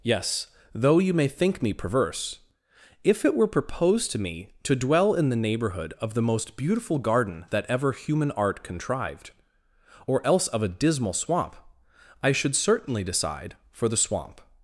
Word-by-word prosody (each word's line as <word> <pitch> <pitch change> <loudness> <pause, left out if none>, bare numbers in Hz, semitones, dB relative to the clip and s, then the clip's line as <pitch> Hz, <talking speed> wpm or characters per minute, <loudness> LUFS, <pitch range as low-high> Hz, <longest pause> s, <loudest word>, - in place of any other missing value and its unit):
Yes, - - 0 0.2
though 140 +9 +5
you 185 0 +2
may 155 -5 +3
think 180 +8 0
me 110 -6 0
perverse, - - -2 0.6
if 205 +1 +3
it - - +4
were 220 - +4
proposed 210 +2 +1
to 125 - -3
me 90 0 -7
to 140 - +2
dwell 160 +11 +4
in 155 -6 +2
the 120 - 0
neighborhood 110 -7 -2
of 115 -1 -5
the 120 - +1
most 115 -1 -1
beautiful 180 - -1
garden 110 -9 0
that 105 -2 -1
ever 135 +3 +1
human 150 +1 -1
art 100 -1 -1
contrived, 90 -2 -6 0.7
or 130 0 0
else 185 +4 +4
of 115 -1 -3
a 110 - +1
Dismal 125 - 0
swamp, - - -1 0.7
I 135 +1 +4
should 140 0 +1
certainly 145 - +1
decide 90 -2 -2
for 115 - -1
the 115 - -3
swamp. - - 0
130 Hz, 170 wpm, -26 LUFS, 110-160 Hz, 0.7 s, though